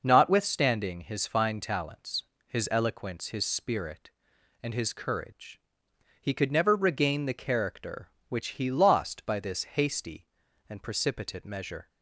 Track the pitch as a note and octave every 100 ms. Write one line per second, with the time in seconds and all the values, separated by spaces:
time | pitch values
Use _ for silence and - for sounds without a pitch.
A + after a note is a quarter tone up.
0 | B2+ B2+ - G3 - - C#3 A2+ G2 F2
1 | E2+ G#2+ - A2+ A2 A2 - G2 D#2+ -
2 | - - - _ _ A#2+ G#2+ A2+ A2+ -
3 | G2 F2 - A2 - - - A2 E2 D#2
4 | - _ _ _ _ _ A#2+ A2+ A2 -
5 | - G2+ - - - - _ _ _ _
6 | _ _ - C3 C#3 D3+ F#3+ G#3 F#3+ D3
7 | C#3+ C#3+ C#3+ B2+ - A#2+ G2 - F2+ E2+
8 | - _ _ A#2+ - - B2+ C3+ G3 A#2
9 | - - - G#2 G2 F#2 - - D3 -
10 | E2+ D#2 _ _ _ _ _ G#2 - G#2+
11 | D3 - G#2 F2+ G2+ G2 F#2+ E2+ - _